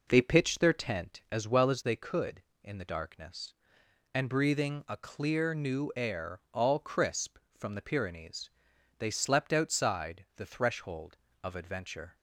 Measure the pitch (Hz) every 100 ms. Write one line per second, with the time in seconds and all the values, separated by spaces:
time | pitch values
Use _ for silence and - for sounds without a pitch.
0 | _ 127 - 160 - - 170 160 - 98
1 | 87 - _ 113 107 127 131 127 - 113
2 | - 175 117 - _ _ - 101 92 80
3 | 78 - 82 - - _ _ _ _ _
4 | _ 131 131 131 143 143 143 147 - 107
5 | - - 147 156 160 156 139 131 147 123
6 | 120 87 82 90 _ 117 123 151 - -
7 | 113 - - _ _ _ 110 101 - 147
8 | 98 82 82 - - _ _ _ _ _
9 | 113 - - 139 - 156 160 - 120 92
10 | 80 92 - - 98 - 120 - - 82
11 | 80 _ _ _ 95 90 85 92 90 82
12 | 85 _